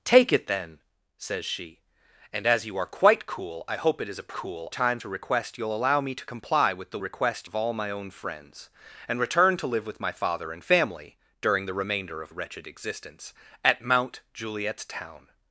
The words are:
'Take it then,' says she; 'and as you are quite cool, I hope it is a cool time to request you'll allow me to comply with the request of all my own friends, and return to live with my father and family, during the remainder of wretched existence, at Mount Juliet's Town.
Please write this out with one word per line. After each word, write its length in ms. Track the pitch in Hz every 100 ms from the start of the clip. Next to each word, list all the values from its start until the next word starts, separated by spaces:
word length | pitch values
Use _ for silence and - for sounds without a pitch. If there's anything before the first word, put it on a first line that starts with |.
'Take 300 | - 254 247
it 140 | 151 -
then,' 320 | 98 85 80 _ _ _ _
says 280 | - 98
she; 340 | - - 85 82 _ _ _ _ -
'and 140 | 107 107
as 180 | 117
you 120 | 110 95
are 80 |
quite 420 | 90 - 196 220 -
cool, 360 | - 90 82 -
I 80 |
hope 260 | 107 160 147
it 80 | 104
is 80 | 92
a 160 | -
cool 360 | - 101 85 82
time 300 | - 123 120
to 100 | 113
request 480 | 95 - 123 - -
you'll 180 | 110
allow 260 | 110 127 147
me 140 | 139
to 100 | 127
comply 480 | - 117 - 151 117
with 180 | 92 90
the 80 | 107
request 480 | 95 - 123 113
of 120 | - 110
all 180 | 113
my 160 | 113 104
own 220 | 101 98
friends, 580 | - 92 76 73 - - _ - - -
and 120 | 123
return 360 | 123 165 185 180
to 100 | 139
live 180 | 117 107
with 140 | -
my 120 | 98
father 400 | - 92 85 82
and 120 | 82
family, 540 | - 175 131 82 76 _ _ _
during 240 | 110 98 95
the 80 |
remainder 480 | 95 98 101 87 80
of 120 | 78
wretched 380 | 82 82 - 78
existence, 680 | 73 110 - - 78 - - - -
at 180 | 135 123
Mount 400 | 123 127 127 - _
Juliet's 520 | - 113 107 104 - -
Town. 420 | - 82 78 _ _ _